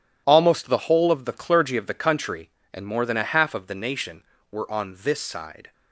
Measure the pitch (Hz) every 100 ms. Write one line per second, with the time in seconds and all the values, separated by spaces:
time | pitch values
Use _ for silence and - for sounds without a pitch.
0 | _ _ - 156 170 160 - 120 - 165
1 | 170 151 120 - - 170 139 120 101 101
2 | 160 151 - 82 80 _ _ - 101 113
3 | 120 113 107 160 156 107 95 98 117 135
4 | - 82 _ _ _ 104 110 107 98 92
5 | 120 147 - 90 78 - - _ _